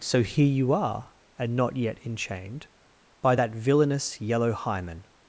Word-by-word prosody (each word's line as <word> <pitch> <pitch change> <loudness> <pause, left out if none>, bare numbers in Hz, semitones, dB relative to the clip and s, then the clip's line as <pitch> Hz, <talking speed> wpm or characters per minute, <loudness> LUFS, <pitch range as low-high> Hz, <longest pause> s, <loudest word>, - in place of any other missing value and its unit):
So 120 +5 +3
here 145 +8 +3
you 135 0 +2
are? - - -2 0.3
and 120 0 -2
not 125 -1 +1
yet 115 -4 -2
enchained 110 +2 -7 0.5
by 130 -1 +4
that 125 -3 +2
villainous 140 +4 +2
yellow 115 +1 +1
Hymen? 95 -4 -6
120 Hz, 150 wpm, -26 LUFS, 110-135 Hz, 0.5 s, by